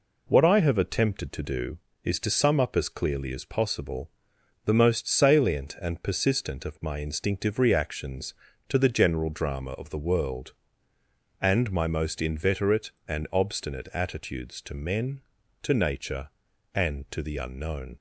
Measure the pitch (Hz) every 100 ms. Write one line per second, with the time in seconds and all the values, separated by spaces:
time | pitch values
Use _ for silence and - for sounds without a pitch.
0 | _ _ - 120 165 208 156 110 87 -
1 | 110 - 73 - 73 64 62 80 _ _
2 | 87 - 107 - 147 151 123 87 - -
3 | 82 69 67 65 - - 110 - 69 65
4 | 69 _ _ _ _ _ - 113 117 113
5 | - - 139 156 110 73 69 - 87 82
6 | - - 135 131 - 65 - - 80 73
7 | 73 - 104 101 107 101 123 82 71 -
8 | 69 65 - - _ _ _ 135 131 120
9 | 92 80 80 76 76 67 65 65 73 78
10 | 78 90 71 64 - _ _ _ _ _
11 | _ _ _ _ 95 98 120 90 82 80
12 | 80 - 80 78 95 98 101 110 - _
13 | - 76 78 92 101 - - 67 - 87
14 | 90 78 - 64 64 - - 71 78 104
15 | 127 139 _ _ _ _ - 131 80 67
16 | - 67 69 _ _ _ _ 101 85 71
17 | 69 - 76 71 64 65 78 73 64 58